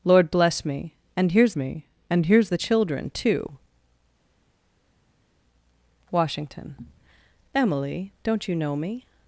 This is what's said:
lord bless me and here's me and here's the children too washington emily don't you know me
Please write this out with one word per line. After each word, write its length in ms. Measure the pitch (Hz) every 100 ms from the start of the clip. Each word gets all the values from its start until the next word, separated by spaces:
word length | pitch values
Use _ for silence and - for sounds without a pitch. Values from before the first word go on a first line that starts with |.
lord 280 | 180 185 165
bless 340 | 180 170 -
me 260 | 156 139 165 _ _
and 160 | - 180
here's 220 | 190 240 151
me 280 | 135 156 - _ _
and 160 | 175 160
here's 240 | 220 208
the 100 | 175
children 520 | - 226 190 135 -
too 360 | - 247 180 - 139 _ _ _ _ _ _ _ _ _ _ _ _ _ _ _ _ _ _ _ _ _ _ _ _ _
washington 640 | 175 160 - 147 - - 139 - - _ _ _ _ _ 277
emily 560 | 240 143 139 151 196 _
don't 240 | - 220 -
you 80 | 170
know 200 | 147 143
me 320 | 165 240 _ _